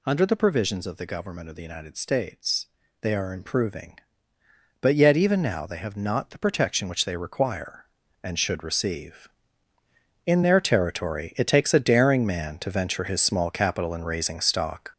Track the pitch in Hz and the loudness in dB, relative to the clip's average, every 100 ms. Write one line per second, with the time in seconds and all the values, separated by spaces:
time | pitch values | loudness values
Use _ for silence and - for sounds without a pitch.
0 | - 143 190 226 214 143 98 95 90 80 | -2 0 2 2 2 2 0 -2 -6 -8
1 | 90 87 95 85 82 78 82 82 78 - | -8 -8 -8 -12 -12 -12 -12 -12 -10 -6
2 | - 131 85 - - - - _ _ _ | -2 -2 -2 -8 -4 -4 -4 _ _ _
3 | 110 104 95 95 - 131 113 101 - - | -2 -2 -2 -8 -2 0 0 -4 -16 -20
4 | _ _ _ _ _ _ _ _ 131 147 | _ _ _ _ _ _ _ _ 2 6
5 | 147 147 196 196 139 80 85 82 104 101 | 6 6 2 2 0 -4 -8 -8 -8 -4
6 | 104 117 - - 104 - 104 - 95 87 | -2 -2 -4 -4 -2 0 0 0 -4 -4
7 | - 87 87 - 135 92 - - _ _ | -2 -4 -6 0 0 0 -10 -14 _ _
8 | _ _ 92 85 - 82 80 - 101 78 | _ _ -6 -4 -2 -4 -2 -2 0 -4
9 | 76 - - _ _ _ _ _ _ _ | -10 -18 -20 _ _ _ _ _ _ _
10 | _ _ - 175 180 185 - 104 85 - | _ _ 0 2 4 4 4 2 2 -2
11 | 85 76 82 - 120 147 - 156 127 120 | -4 -6 -6 -2 2 4 4 2 6 4
12 | 135 135 110 87 78 78 - 95 92 - | 6 4 2 -2 -4 -8 -4 -2 -2 -4
13 | 92 92 - 95 85 - 98 - 87 82 | -2 2 2 2 -2 0 0 0 -4 -4
14 | 82 82 85 85 - - 80 78 - | -4 -2 -4 0 0 0 -4 -6 -16